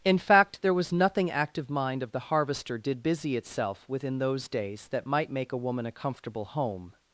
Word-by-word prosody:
In 190 -1 +6
fact 200 +2 +7
there 190 -1 +5
was 180 -2 0
nothing 185 +1 +3
active 150 -1 -2
mind 130 -2 -1
of 125 -4 -6
the 130 - -3
Harvester 145 -4 -1
did 125 +1 -4
busy 155 -5 0
itself 100 -3 -4
with 135 +1 -5
in 130 -2 -3
those 130 -1 -1
days 100 -3 -5
that - - -4
might 145 +3 +1
make 130 -1 -4
a 130 - -2
woman 125 -1 -3
a 115 - -6
comfortable 120 -6 -7
home. 100 -10 -5
135 Hz, 210 wpm, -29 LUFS, 125-155 Hz, -, fact